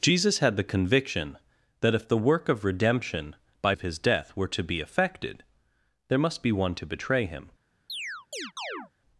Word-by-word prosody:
Jesus 180 +6 +5
had 135 -9 +4
the 100 - +2
conviction 95 - +1 0.4
that 115 0 +5
if 115 0 0
the 115 - +3
work 150 +8 +3
of 110 - +2
redemption 95 -5 0 0.3
by - - +4
of - - -1
his 85 -4 -5
death - - +2
were 95 -1 -2
to 95 - -3
be 85 0 -2
effected, 185 - -2 0.6
there 130 - +3
must 165 +2 0
be 120 - +3
one 95 -4 0
to 85 - -8
betray 125 +9 0
him. 85 - -11
115 Hz, 165 wpm, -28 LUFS, 90-135 Hz, 0.6 s, Jesus